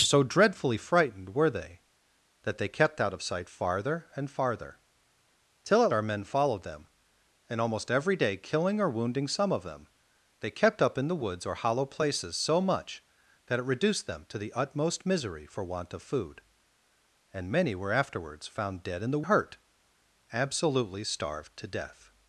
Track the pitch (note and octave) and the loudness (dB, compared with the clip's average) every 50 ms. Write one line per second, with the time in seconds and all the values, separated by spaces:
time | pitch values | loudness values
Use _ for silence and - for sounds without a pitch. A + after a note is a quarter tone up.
0 | - - - C#3+ C#3 A#2 - E3 G3+ A3 F#3 - - C#3 A2+ G2+ - - E3+ F3 | 4 6 6 6 6 6 6 6 6 6 4 0 0 0 0 0 0 2 4 4
1 | E3 B2+ G#2+ G2 F#2 F#2 G2 C3+ D#3 D#3 A2 F#2 D2+ D#2 F2 - _ _ _ _ | 4 4 -2 -10 -14 -6 0 2 2 2 2 -2 -8 -8 -16 -20 _ _ _ _
2 | _ _ _ _ _ _ _ _ _ A2 G2+ - G#2+ G2+ - - D3+ D3+ - - | _ _ _ _ _ _ _ _ _ -6 -2 -2 -4 -4 4 4 4 4 4 0
3 | A2+ G2 F#2 F#2 - - F#2+ F2+ F2+ - - - G#2+ F2+ F2+ G2 G#2 C3+ D#3+ E3+ | -2 -2 -2 -4 -6 -6 -4 -6 -6 -8 -6 -2 0 0 0 0 0 -2 -4 -4
4 | D#3 _ - C#3 C#3+ C#3 - - C3+ B2+ A2+ F#2+ D2+ C#2 - _ _ _ _ _ | -6 _ -8 -8 -8 -6 -4 -2 0 0 -2 -4 -8 -14 -16 _ _ _ _ _
5 | _ _ _ _ _ _ _ _ _ _ _ _ _ - G3+ A#3 A#3+ G3 B2 G#2+ | _ _ _ _ _ _ _ _ _ _ _ _ _ 4 6 6 6 6 4 2
6 | G#2+ G#2+ G#2+ G#2 G2 - - C#3 C#3+ C#3+ A2+ F#2+ - F#2 D#2 D2 D#2 _ _ _ | 2 0 -2 -2 -4 0 2 2 2 2 0 -2 -6 -10 -12 -12 -16 _ _ _
7 | _ _ _ _ _ _ _ _ _ _ A#2+ A2+ A#2 A#2 A2 G#2 - - B2 C3+ | _ _ _ _ _ _ _ _ _ _ -2 0 0 0 0 -2 0 0 0 2
8 | D3 G3 G3 D#3+ C#3 G#2+ G2 F#2+ - - - D#3 E3+ F#3+ G#3 G#3+ G#3 E3 A2+ A2+ | 2 0 0 2 2 0 0 -2 -6 -2 -2 0 0 0 0 0 0 0 0 0
9 | A#2 A#2+ A#2+ C#3 C#3+ C3+ - - G3+ G3 D#3 G2+ F2+ F2 D2+ D2 D2+ _ _ _ | -2 0 0 -2 -2 -2 -2 -2 0 0 0 -2 -4 -8 -12 -14 -18 _ _ _
10 | _ _ _ _ _ _ _ _ - A2 - - - A3 A3 - C#3 B2 - C3+ | _ _ _ _ _ _ _ _ -8 -8 0 4 4 4 6 4 2 2 2 0
11 | C3 D#3 F#3 E3 A#2+ G2 F2+ F2+ - G2 F2 - - A#2 A#2 B2+ C#3 C#3 - - | -2 -2 -2 -2 -2 -4 -4 -4 -4 -6 -6 0 0 0 2 2 -2 -4 -2 -2
12 | D#3 D3 C3+ - - F2 E2 - - - D#3 F3+ F#3+ F#3+ D#3+ F2+ - - - - | 0 0 0 -2 -6 -6 -6 -4 0 2 2 2 4 2 0 0 -2 -8 -14 -16
13 | _ _ _ _ _ _ _ _ _ - B2 A#2+ B2 C3 C3 A#2+ G3 G#3+ G3+ - | _ _ _ _ _ _ _ _ _ -2 -2 -2 2 0 0 2 4 2 2 0
14 | - - F2 D2+ D#2 _ - A2 G#2 A2 - A#2 C#3 - - D3 D3+ E3+ E3+ - | -4 -6 -8 -8 -10 _ -6 -6 -6 -4 -2 -2 -4 -2 0 0 0 0 0 -2
15 | - F#3 F#3+ F3 C3 G2+ E2 D2+ D2+ - - - G2 F2 F2+ F2 F2 - - F2 | 0 0 0 0 0 -6 -8 -8 -14 -10 -8 -6 -6 -4 -6 -8 -6 -8 -10 -12
16 | - - D3 C3 F#2+ D2 C2+ - _ _ _ _ _ _ _ _ _ _ _ _ | -6 -4 -2 -2 -2 -4 -10 -18 _ _ _ _ _ _ _ _ _ _ _ _
17 | _ _ _ _ _ _ - G2 F2+ F#2 A#2 F3 F#3 C#3+ G2 F2+ G2 G2 G#2+ C3 | _ _ _ _ _ _ -10 -8 -6 -2 0 0 0 0 -2 -2 -2 0 2 0
18 | C#3 - - G2+ E2 D2+ D2+ D2+ - - - - G#2+ G2 F#2+ F2+ - G2 F2 F2 | 0 0 -4 -8 -8 -8 -12 -14 -16 -10 -6 -4 -4 -4 -4 -6 -6 -6 -4 -4
19 | G#2+ B2 C#3+ D3+ D3+ E3+ G#3+ D3 - - - _ _ _ _ _ _ _ _ _ | -2 -2 -2 -2 2 2 2 2 2 -2 -12 _ _ _ _ _ _ _ _ _
20 | _ _ _ _ _ _ - A#2 C3+ C#3 - - E3+ D#3+ C3 C3 A#2+ F#2 F#2 G2+ | _ _ _ _ _ _ -4 -2 -2 -2 -2 0 0 2 2 2 0 0 -6 -8
21 | G#2+ - - - - D2+ D2+ D2+ D2+ - _ - - G2+ - G2+ D#2 - - - | -6 -6 -4 -4 -4 -4 -4 -8 -10 -14 _ -14 -12 -8 -6 -6 -6 -8 -12 -20
22 | - - _ _ _ | -20 -20 _ _ _